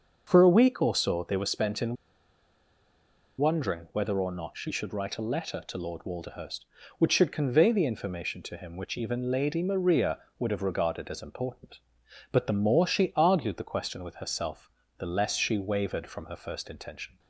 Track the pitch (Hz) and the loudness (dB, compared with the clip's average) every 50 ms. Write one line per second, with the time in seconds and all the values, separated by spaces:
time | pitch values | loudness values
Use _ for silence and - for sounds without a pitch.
0 | _ _ _ _ _ - - 180 180 180 170 214 254 254 254 - - 120 101 - | _ _ _ _ _ 6 8 10 10 10 10 8 6 6 4 2 0 2 2 0
1 | - 101 90 85 - - 101 95 98 - - - 110 104 107 - 120 113 120 - | 0 0 -2 -2 0 0 0 0 0 -2 -2 -2 -2 -2 0 -2 -4 -4 -4 -6
2 | _ _ _ _ _ _ _ _ _ _ _ _ _ _ _ _ _ _ _ _ | _ _ _ _ _ _ _ _ _ _ _ _ _ _ _ _ _ _ _ _
3 | _ _ _ _ _ _ _ - 143 156 165 160 131 104 85 85 85 - _ 107 | _ _ _ _ _ _ _ 0 0 2 2 2 0 -2 -4 -4 -8 -6 _ -2
4 | 104 104 101 98 92 90 90 90 82 78 _ - - 160 - - - 95 107 101 | -2 0 0 0 0 -2 -4 -6 -8 -8 _ -10 -8 -6 -6 -6 -6 -4 -4 -4
5 | 98 98 - - 107 110 131 160 - - - - - - - 98 87 85 85 82 | -4 -4 -4 -6 -4 -2 -4 -4 -4 -6 -8 -8 -10 -8 -8 -6 -6 -6 -6 -8
6 | - 95 87 87 82 - - - 80 - - - - _ _ - - - - _ | -8 -8 -8 -6 -8 -10 -10 -10 -10 -10 -10 -14 -14 _ _ -20 -20 -20 0 _
7 | 165 160 - - 180 147 - - 147 131 123 147 175 226 233 208 165 127 110 - | 0 2 4 2 2 2 2 -2 -2 2 4 4 6 6 4 2 0 0 -2 -4
8 | - 95 90 87 90 - - 92 85 - 107 - - 85 85 90 92 - - 120 | -4 -6 -6 -6 -6 -8 -8 -10 -10 -12 -12 -10 -10 -10 -8 -8 -6 -6 -4 -6
9 | 117 107 120 123 127 123 127 135 143 147 151 165 175 185 196 190 180 180 170 135 | -4 -4 -2 -2 -2 -2 0 0 0 0 0 0 0 0 0 2 4 4 4 4
10 | 101 82 73 - - _ _ _ 120 110 104 87 98 98 85 98 85 82 80 - | 4 2 0 -4 -8 _ _ _ -2 -2 0 0 0 0 0 2 0 0 0 -4
11 | 76 - 82 - - 76 - - 127 127 - _ - - - - _ _ _ _ | -8 -8 -10 -10 -10 -14 -6 -6 -6 -6 -6 _ -20 -20 -20 -20 _ _ _ _
12 | _ _ - - - _ - - - - 107 101 104 107 117 160 180 - - - | _ _ -20 -20 -16 _ 0 0 2 2 0 2 2 4 4 4 4 2 2 0
13 | 190 180 - 156 160 175 196 156 117 113 92 - - - - - - - - 92 | 0 0 2 2 4 4 4 2 0 -2 -4 -4 -8 -4 -4 -6 -4 -4 -10 -8
14 | 90 87 - - - - - - 92 80 80 - - _ _ _ _ _ _ _ | -10 -10 -10 -10 -10 -8 -6 -4 -4 -4 -6 -8 -20 _ _ _ _ _ _ _
15 | - 87 87 98 104 104 - - - - 113 101 95 101 104 101 101 95 - 85 | -6 -2 0 0 0 0 0 -4 0 0 0 -2 0 0 0 0 0 -2 -4 -6
16 | 80 - - - 85 - 87 - - 92 85 - - - 80 - - - 78 - | -6 -8 -12 -12 -10 -10 -12 -10 -8 -8 -8 -8 -8 -12 -12 -12 -12 -14 -12 -12
17 | - - - _ _ | -14 -16 -16 _ _